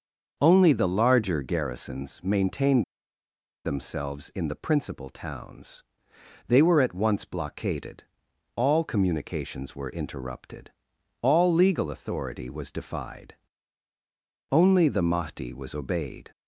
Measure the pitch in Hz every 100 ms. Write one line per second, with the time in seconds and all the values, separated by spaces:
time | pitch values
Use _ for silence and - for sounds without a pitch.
0 | _ _ _ _ 147 190 180 110 92 95
1 | 120 127 92 78 64 82 71 62 - 65
2 | 69 - 92 101 95 - 139 131 95 _
3 | _ _ _ _ _ _ - 71 - 76
4 | 71 71 - 98 80 - - 151 - -
5 | 67 - 80 67 50 50 - - _ _
6 | _ _ - - - 123 165 160 127 90
7 | 107 104 - 87 76 - 104 78 55 52
8 | _ _ _ _ _ - 131 156 160 107
9 | 92 80 - 82 71 65 65 69 67 85
10 | 73 69 64 62 - 53 - _ _ _
11 | _ _ 123 160 180 165 190 151 78 69
12 | - 85 67 - 64 71 69 - - 78
13 | 58 53 - - _ _ _ _ _ _
14 | _ _ _ _ _ 143 190 185 160 98
15 | 85 87 73 - 62 65 67 73 69 87
16 | 71 50 - _